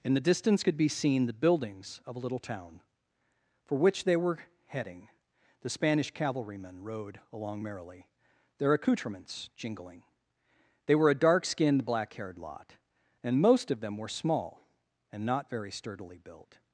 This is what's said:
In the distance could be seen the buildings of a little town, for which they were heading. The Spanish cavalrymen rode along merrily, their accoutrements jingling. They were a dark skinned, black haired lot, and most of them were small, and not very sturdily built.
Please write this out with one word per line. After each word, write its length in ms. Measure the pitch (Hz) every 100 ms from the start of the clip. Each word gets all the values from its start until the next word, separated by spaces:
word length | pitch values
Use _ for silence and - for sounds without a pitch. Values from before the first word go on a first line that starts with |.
In 120 | 127
the 60 | 135
distance 420 | 131 175 226 202
could 160 | - 151
be 100 | 151
seen 380 | - 151 135
the 80 | 120
buildings 640 | 110 160 170 113 98 - -
of 100 | -
a 40 | 123
little 200 | 123 123
town, 400 | - 104 85 85 _ _ _ _ _ _ _ _
for 120 | _ 139
which 280 | 185 -
they 100 | 190
were 240 | 170 175 165 - _ _
heading. 420 | 139 98 87 - _ _ _ _ _
The 80 | 123
Spanish 420 | - 156 151 139
cavalrymen 720 | - 147 127 107 101 92 90
rode 360 | 104 110 101 101 _
along 320 | 110 104 104
merrily, 440 | 107 98 87 90 - _ _ _ _ _
their 140 | 143
accoutrements 760 | 147 - 240 117 92 82 - -
jingling. 480 | - 117 98 90 87 _ _ _ _ _ _ _ _
They 80 | -
were 160 | 151 156
a 60 |
dark 300 | 143 160 180
skinned, 380 | - - 151 139
black 300 | 120 117 107
haired 240 | - 95 87
lot, 360 | 80 71 - _ _ _ _ _
and 180 | 123 131
most 300 | 202 254 -
of 80 | 120
them 180 | 107 104
were 120 | 110
small, 520 | - 160 147 87 - _ _ _ _ _
and 120 | 107
not 240 | 110 135 139
very 220 | 117 101
sturdily 480 | - 117 98 90 87
built. 400 | 87 80 - _ _